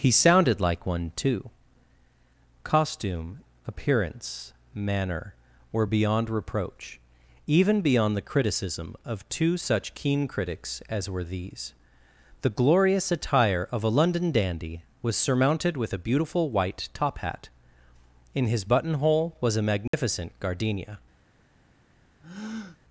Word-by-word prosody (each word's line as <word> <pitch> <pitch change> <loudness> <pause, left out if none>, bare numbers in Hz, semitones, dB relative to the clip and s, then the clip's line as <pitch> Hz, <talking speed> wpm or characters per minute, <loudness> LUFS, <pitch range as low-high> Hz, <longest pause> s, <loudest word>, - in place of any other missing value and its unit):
He 135 - +5
sounded 170 +9 +7
like 85 -2 -1
one, 85 -2 -3
too. 120 +3 -1 1.1
Costume, 105 - -1 0.2
appearance, 60 0 -2 0.2
manner, 100 -7 -3 0.4
were 110 - +1
beyond 110 +1 +1
reproach, 110 - -5 0.5
even 190 +7 +5
beyond 115 - +3
the 100 - -5
criticism 95 - -1
of 110 -4 -8
two 165 +2 +1
such - - -1
keen 140 -1 0
critics 90 - -5
as 100 -3 -4
were 90 -1 -4
these. 90 +2 -9 0.7
The 105 - -1
glorious 185 +7 +4
attire 100 - +2
of 115 -3 -3
a 110 - +3
London 170 +6 +3
dandy 85 - -1 0.2
was 115 -2 0
surmounted 145 +6 +3
with 115 -4 -3
a 95 - -2
beautiful 150 - 0
white 95 -4 -1
top - - -2
hat. - - -7 0.9
In 130 - +2
his 115 -1 0
buttonhole 155 - +2
was 115 -3 +1
a 110 - +1
magnificent 105 - -1
gardenia. 100 +1 -4
110 Hz, 120 wpm, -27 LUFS, 95-150 Hz, 1.1 s, sounded